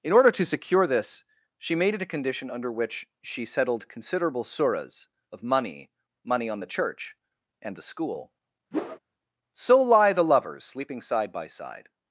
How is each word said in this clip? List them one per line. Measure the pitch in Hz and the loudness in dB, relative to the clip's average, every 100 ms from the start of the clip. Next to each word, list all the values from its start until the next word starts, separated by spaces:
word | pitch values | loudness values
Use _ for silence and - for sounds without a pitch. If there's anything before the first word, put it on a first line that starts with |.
In | 151 | 6
order | 214 262 | 8 8
to | - | 4
secure | 175 147 - 185 175 | -2 -2 2 2 4
this, | 123 - - _ _ _ _ | 2 0 -8 _ _ _ _
she | - 165 | -4 0
made | 190 | 0
it | 208 | 0
a | 180 | -6
condition | 156 131 127 131 | -4 -4 -4 -8
under | 123 123 | -6 -6
which | 113 117 - - _ | -2 -4 -4 -14 _
she | - - | -12 -8
settled | 113 - 123 117 - | -4 0 0 0 -6
considerable | 120 - 180 170 123 113 | -14 -4 -2 0 -2 -6
suras | - 143 92 67 - - _ _ | 0 0 0 -6 -14 -20 _ _
of | - | -12
money | 120 131 110 71 69 _ _ _ | 0 0 0 -12 -20 _ _ _
money | 117 123 113 | -4 -2 -2
on | 104 | -6
the | 95 | -6
church | - 113 - - - _ _ _ _ | -4 -4 -6 -16 -18 _ _ _ _
and | 107 90 | -12 -10
the | |
school. | - - 156 85 - _ _ _ _ - - - _ _ _ _ _ | -12 -8 -6 -6 -12 _ _ _ _ -8 -6 -16 _ _ _ _ _
So | - - 262 | -12 4 4
lie | 254 226 208 | 8 6 6
the | 180 | 4
lovers, | 165 135 85 71 | 4 4 2 -14
sleeping | - 131 139 127 | -12 -10 -8 -10
side | - 117 104 | -2 -2 -2
by | 87 80 | -6 -10
side. | - 65 53 - _ _ | -12 -12 -14 -20 _ _